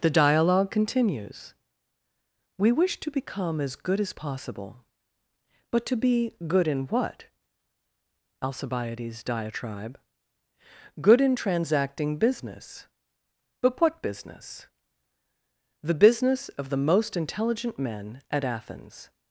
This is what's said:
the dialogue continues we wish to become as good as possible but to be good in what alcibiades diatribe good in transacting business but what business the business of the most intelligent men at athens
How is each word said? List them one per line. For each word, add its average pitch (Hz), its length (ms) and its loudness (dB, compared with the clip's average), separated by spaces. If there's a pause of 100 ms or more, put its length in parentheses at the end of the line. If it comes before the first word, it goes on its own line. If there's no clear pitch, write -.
the 165 80 4
dialogue 160 600 4
continues 214 800 -2 (1040)
we 208 140 4
wish 330 300 2
to 294 100 -6
become 175 500 -2
as 139 140 -4
good 190 240 -2
as 202 140 -2
possible 123 720 -10 (880)
but 233 160 0
to 247 100 -2
be 240 340 0 (160)
good 170 220 2
in 135 180 -2
what - 380 -4 (1160)
alcibiades 120 840 -6
diatribe 110 760 -6 (1000)
good 214 180 8
in 269 160 4
transacting 151 800 0
business 151 720 -4 (720)
but 254 220 2
what 320 200 2
business - 680 -8 (1160)
the 151 160 -2
business 240 480 6
of 135 220 -8
the 135 100 0
most 175 380 2
intelligent 220 600 -4
men 113 520 -6
at 143 160 -2
athens - 640 -8 (220)